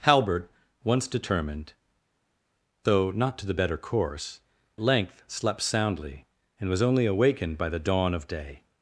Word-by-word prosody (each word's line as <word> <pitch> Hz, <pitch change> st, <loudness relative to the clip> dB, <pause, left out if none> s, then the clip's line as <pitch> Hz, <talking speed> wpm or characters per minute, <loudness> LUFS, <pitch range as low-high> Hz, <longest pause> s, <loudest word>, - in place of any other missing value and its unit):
Halbert, 130 Hz, -, +5 dB, 0.3 s
once 125 Hz, +3 st, +2 dB
determined, 75 Hz, -, -3 dB, 1.1 s
though 95 Hz, -3 st, +4 dB
not 125 Hz, +5 st, -1 dB
to 100 Hz, -, -8 dB
the 95 Hz, -, -1 dB
better 90 Hz, -4 st, 0 dB
course, -, -, -3 dB, 0.4 s
length 110 Hz, -5 st, +2 dB
slept -, -, -2 dB
soundly, 75 Hz, -11 st, -1 dB, 0.3 s
and 95 Hz, -, -3 dB
was 95 Hz, +4 st, +1 dB
only 125 Hz, 0 st, +4 dB
awakened 100 Hz, -, +2 dB
by 85 Hz, +2 st, -2 dB
the 85 Hz, -, -3 dB
dawn 95 Hz, +2 st, +1 dB
of 75 Hz, -5 st, -6 dB
day. 75 Hz, -4 st, -9 dB
95 Hz, 145 wpm, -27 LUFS, 85-120 Hz, 1.1 s, Halbert